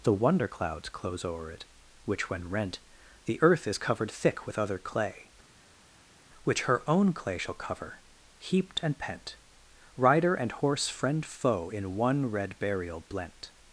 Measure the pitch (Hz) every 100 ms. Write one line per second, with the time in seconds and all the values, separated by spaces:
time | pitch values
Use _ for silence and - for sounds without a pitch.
0 | - 98 120 180 107 - 85 80 - -
1 | 95 90 90 82 80 85 - - - -
2 | - 98 - 90 87 101 101 - - -
3 | - - - 113 160 165 - 98 - 113
4 | 107 - 165 - - - 104 95 - 117
5 | 104 - - - - - - - - -
6 | - - - - - 120 - 123 - 170
7 | 202 160 - 87 - - - - - -
8 | - - - - - 185 185 - 160 143
9 | - 82 - - - - - - - -
10 | 127 151 175 185 120 - 143 143 - -
11 | 131 156 156 - 135 101 85 107 95 95
12 | 123 143 131 104 98 - 101 95 87 82
13 | - 98 85 - - - -